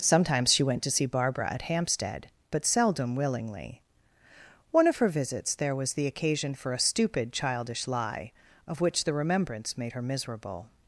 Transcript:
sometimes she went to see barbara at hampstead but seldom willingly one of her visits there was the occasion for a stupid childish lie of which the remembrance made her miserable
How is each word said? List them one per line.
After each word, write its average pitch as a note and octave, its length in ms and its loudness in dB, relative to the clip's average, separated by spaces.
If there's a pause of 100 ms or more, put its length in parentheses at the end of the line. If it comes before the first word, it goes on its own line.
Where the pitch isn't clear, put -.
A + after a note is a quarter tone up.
sometimes D3+ 480 4
she - 120 4
went B2+ 180 2
to C#3 100 -4
see - 140 2
barbara B2+ 480 0
at - 100 -6
hampstead - 640 -2 (220)
but D3+ 160 -4
seldom D#3 480 2
willingly A2+ 720 -4 (880)
one E4 160 6
of E4 100 2
her A3+ 120 4
visits C3 440 -2
there C#3+ 220 -2
was C3+ 180 -2
the C#3+ 140 0
occasion C#3+ 480 -2
for B2+ 180 -6
a B2+ 60 -4
stupid C3+ 520 2
childish B2 560 -4
lie A#2 440 -4 (360)
of E3 140 -4
which F3 220 2
the D#3 100 0
remembrance D3 640 0
made A#2 160 -4
her B2+ 100 -6
miserable A#2 680 -6 (180)